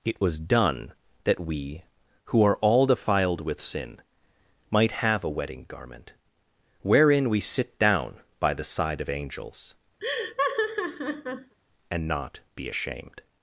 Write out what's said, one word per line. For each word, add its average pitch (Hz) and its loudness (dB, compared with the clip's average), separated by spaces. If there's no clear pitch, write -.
It - -4
was 85 0
done, 80 2
that 104 2
we, 78 -6
who 113 4
are 101 6
all 120 4
defiled 95 2
with 78 -4
sin, 62 -6
might 110 2
have 110 0
a 82 -2
wedding 71 -6
garment, 62 -16
wherein 139 4
we 107 2
sit - -2
down 82 2
by 76 2
the 73 -6
side 78 -2
of 73 -4
angels, 71 -8
and 80 -2
not 71 -4
be 62 -10
ashamed. - -10